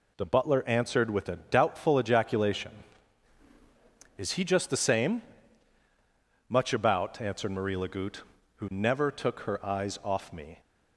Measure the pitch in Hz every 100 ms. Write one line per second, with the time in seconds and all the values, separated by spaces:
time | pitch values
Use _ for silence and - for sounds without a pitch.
0 | _ _ 92 123 147 135 120 117 120 127
1 | 113 101 - 87 - 123 156 - 165 139
2 | 113 120 110 110 104 95 - 104 - _
3 | _ _ _ _ _ _ _ _ _ _
4 | - - 95 - 185 180 - - - 113
5 | 135 233 - - _ _ _ _ _ _
6 | _ _ _ _ _ 123 - 117 113 92
7 | 98 - 107 95 104 95 98 95 92 95
8 | 98 - - _ _ _ 101 95 110 135
9 | 147 - 131 - - 101 101 98 101 -
10 | 104 98 - 82 73 - _ _ _